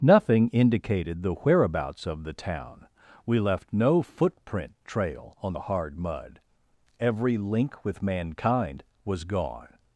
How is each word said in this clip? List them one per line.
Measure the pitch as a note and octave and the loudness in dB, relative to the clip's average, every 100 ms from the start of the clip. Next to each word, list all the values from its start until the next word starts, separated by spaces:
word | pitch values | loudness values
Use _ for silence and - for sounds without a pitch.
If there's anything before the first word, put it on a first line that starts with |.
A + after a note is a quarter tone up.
Nothing | C3 G#3 - A2+ A#2 | 8 6 6 4 4
indicated | A#2 B2 A2+ - G2 E2 E2+ | 4 4 4 0 -2 -2 -4
the | F#2+ | -4
whereabouts | E2+ C#3+ F3 G#2 D#2+ C#2 - F2+ | 0 2 4 4 0 -4 -8 -8
of | D#2+ | -6
the | D#2 | -8
town, | D2+ - D#2 - - - _ - - | -8 -6 -6 -8 -18 -20 _ -20 -14
we | - A#2 | -2 0
left | G2+ F#2 - | 2 -2 -2
no | G#2 A#2+ E3+ | 0 4 2
footprint | - - E3+ _ - G2+ D2 _ | 0 0 -2 _ -8 -6 -6 _
trail | - A2+ F2+ B1+ A#1 _ | -8 -4 -4 -4 -16 _
on | G2 | -6
the | E2 | -6
hard | - F#2+ D#2 D#2 | -4 -4 -4 -6
mud, | F2 D2 B1+ - _ _ _ _ _ _ | -6 -6 -10 -20 _ _ _ _ _ _
every | A#2+ A2 B2 A#2 | -2 0 0 0
link | G2+ A2 C#3 - | 0 0 0 -4
with | G#2+ - | -8 -2
mankind | G2 F2+ E2+ D#2+ A2 B2 F2 C2+ - _ | -2 -2 -4 -2 0 0 -2 -8 -18 _
was | G#2 F#2 | -6 -6
gone. | F2 G2 C#2+ A#1 - _ _ | -4 -4 -4 -8 -18 _ _